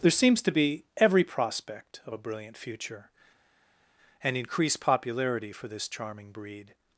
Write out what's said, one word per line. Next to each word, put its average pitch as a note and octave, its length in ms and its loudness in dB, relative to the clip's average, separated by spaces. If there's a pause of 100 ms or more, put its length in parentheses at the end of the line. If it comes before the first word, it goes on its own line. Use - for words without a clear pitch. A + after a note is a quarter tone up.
There E3+ 100 6
seems B3+ 320 4
to F#3 80 2
be D3 340 2 (120)
every F#3+ 260 6
prospect - 840 -6
of A2+ 80 -8
a A2 60 -8
brilliant A2 380 -10
future, A2+ 540 -12 (1120)
and C3 120 0
increased C#3 460 -2
popularity B2 720 0
for A2+ 160 -12
this G#2 200 -10
charming G#2 440 -12
breed. G#2 420 -14 (240)